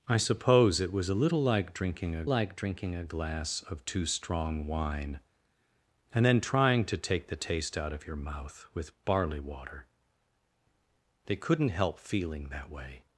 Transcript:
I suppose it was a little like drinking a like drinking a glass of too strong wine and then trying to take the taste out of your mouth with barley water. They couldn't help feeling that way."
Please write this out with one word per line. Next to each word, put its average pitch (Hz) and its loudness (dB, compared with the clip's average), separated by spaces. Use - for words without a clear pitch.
I 117 4
suppose 110 6
it 92 -2
was 95 0
a 98 2
little 151 2
like 104 2
drinking 87 -2
a 80 -4
like 117 0
drinking 95 -4
a 87 -6
glass 80 -4
of 82 -10
too 90 -2
strong 80 -2
wine 73 -4
and 117 4
then 123 6
trying 127 4
to 92 -2
take 87 -2
the - -4
taste 80 -4
out 76 -4
of 76 -10
your 80 -8
mouth 73 -8
with 85 -8
barley 85 2
water. 71 -12
They 104 0
couldn't 156 0
help 87 0
feeling 78 -4
that 69 -10
way." 65 -14